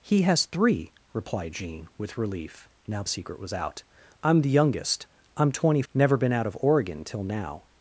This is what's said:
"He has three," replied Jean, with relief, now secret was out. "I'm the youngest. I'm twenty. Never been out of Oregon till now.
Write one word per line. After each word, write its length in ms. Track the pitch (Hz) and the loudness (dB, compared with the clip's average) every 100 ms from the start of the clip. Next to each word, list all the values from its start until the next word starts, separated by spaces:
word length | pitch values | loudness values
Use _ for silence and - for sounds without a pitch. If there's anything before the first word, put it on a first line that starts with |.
"He 220 | - 208 | 2 2
has 220 | 180 170 | 4 2
three," 460 | - 165 233 110 - _ _ | 0 0 2 0 -6 _ _
replied 400 | 113 - 107 85 | -8 -6 -6 -6
Jean, 340 | 85 90 80 82 - | -8 -10 -10 -14 -10
with 200 | 104 - | -8 -4
relief, 500 | 107 92 78 - - _ - | -6 -6 -10 -16 -20 _ -8
now 160 | 104 98 | -6 -6
secret 320 | - - - | -8 -8 -12
was 140 | 95 | -8
out. 300 | 95 78 - _ _ - _ | -6 -6 -10 _ _ -20 _
"I'm 180 | 156 165 | 2 4
the 80 | 143 | 4
youngest. 580 | 139 151 95 - - - _ _ - | 4 4 0 -4 -6 -8 _ _ 0
I'm 140 | 147 | 0
twenty. 320 | - 165 151 - | 2 2 2 0
Never 240 | 135 135 135 | 2 4 4
been 160 | 127 | 2
out 140 | 120 107 | 2 -2
of 100 | - | 0
Oregon 440 | 135 151 87 76 | 2 2 2 -8
till 180 | 78 110 | -8 -6
now. 420 | 95 107 85 73 _ _ | -4 -4 -6 -10 _ _